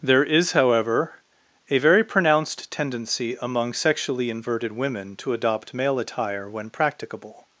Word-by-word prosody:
There 130 0 +6
is, 155 +4 +3
however, 115 -3 +3 0.6
a 140 - +3
very 165 - +6
pronounced 155 -7 +1
tendency 125 -3 -3
among 120 -1 -3
sexually 125 -4 0
inverted 115 0 -4
women 105 -5 -5
to - - -4
adopt 115 0 -3
male 135 +1 0
attire 100 -3 -5
when 110 +1 -9
practicable. - - -5
120 Hz, 135 wpm, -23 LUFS, 115-140 Hz, 0.6 s, There